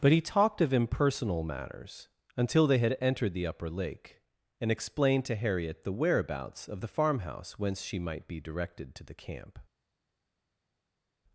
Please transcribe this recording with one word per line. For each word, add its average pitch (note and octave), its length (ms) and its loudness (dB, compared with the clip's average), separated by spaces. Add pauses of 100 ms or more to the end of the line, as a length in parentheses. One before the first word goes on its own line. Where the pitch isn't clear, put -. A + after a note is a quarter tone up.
But C#3 100 6
he E3 80 6
talked - 420 2
of C#3 120 4
impersonal A#2+ 680 2
matters - 640 -8 (260)
until D#3 300 4
they C3+ 140 4
had A#2 200 2
entered B2+ 360 0
the F2 100 -2
upper E2 240 -4
lake, E2 520 -6 (380)
and A2+ 120 0
explained C3+ 540 2
to A#2+ 100 -2
Harriet F#2 480 -2
the G2+ 80 -2
whereabouts F#2+ 760 -2
of G2 140 -8
the A2 80 -6
farmhouse A#2 720 -2
whence G2+ 240 -2
she - 160 -6
might E2+ 280 -6
be E2 140 -8
directed D#2 560 -6
to - 80 -16
the - 100 -16
camp. - 480 -14 (1700)